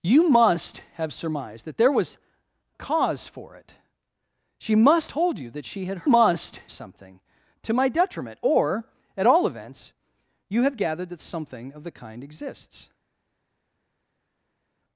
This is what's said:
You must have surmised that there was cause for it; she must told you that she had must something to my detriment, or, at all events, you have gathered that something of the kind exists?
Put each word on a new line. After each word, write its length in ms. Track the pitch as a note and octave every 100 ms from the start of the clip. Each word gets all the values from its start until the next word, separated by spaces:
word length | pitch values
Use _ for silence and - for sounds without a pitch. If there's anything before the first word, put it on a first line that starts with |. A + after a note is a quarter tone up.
You 260 | E3 C4+ F4
must 520 | A#3 A3+ - - - -
have 200 | - D#3+
surmised 520 | - E3 D3+ A#2 A2
that 120 | - D3
there 140 | B3
was 260 | C4+ F3 - _ _ _ _ _ -
cause 500 | - D#4+ A3+ C#3 -
for 280 | C3+ F#2 F2+
it; 200 | _ _ _ _ _ _ _ _ _ _
she 160 | -
must 380 | A3 A#3+ E4 -
told 320 | C#4+ F4 G#3+
you 140 | A#2+
that 140 | C3+ -
she 200 | G3 F#3
had 240 | F#3+ D4+
must 520 | A#3 G#3+ C3 - - -
something 500 | - G#2 - F#2+ F#2+ _ _ _ _
to 140 | -
my 140 | A#3 C4+
detriment, 500 | D4+ F#4 - B2 A2
or, 480 | B3+ D4 D3 G3+ - _ _ -
at 100 | G#3
all 200 | D#4+ A#3+
events, 460 | A2+ A2 C3+ - _ _ _ _ _ _
you 140 | G#3+
have 140 | C4 B3+
gathered 340 | F3 D#3+ F3+
that 100 | E3+
something 520 | - E3+ D3+ A#2 B2+
of 100 | D3
the 80 | D#3+
kind 320 | - A#2 A2+
exists? 680 | C#3+ D3+ C#4+ - - - - _ _ _ _ _ _ _ _ _ _ _ _ _ _ _ _ _ _ _ _